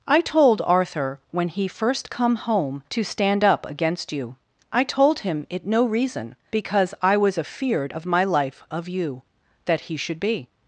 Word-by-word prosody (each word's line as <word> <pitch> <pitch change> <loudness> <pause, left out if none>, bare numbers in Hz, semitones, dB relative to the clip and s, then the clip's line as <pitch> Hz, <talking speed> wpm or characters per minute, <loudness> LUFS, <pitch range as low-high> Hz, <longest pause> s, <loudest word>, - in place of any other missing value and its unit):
I 300 +4 +6
told 285 -10 +5
Arthur 155 -7 +1
when 175 0 -1
he 190 +3 -3
first 230 +8 -2
come 240 -1 +1
home 175 - -2
to 230 - -1
stand 200 +1 +1
up 200 - +5
against 160 +4 -3
you. 130 -4 -6 0.4
I 245 - +4
told 275 +3 +3
him 160 -7 -4
it 180 0 -7
no 225 +4 +3
reason, 225 - -2
because 205 -3 0
I 190 +2 +5
was 200 -2 +2
afeard 165 - -2
of 160 +1 -9
my 180 +1 +3
life 145 -7 -1
of 170 +3 -6
you, 160 -9 -4 0.4
that 165 -3 +1
he 160 - -7
should 160 +3 -5
be. 205 - -2
185 Hz, 180 wpm, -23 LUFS, 160-220 Hz, 0.4 s, I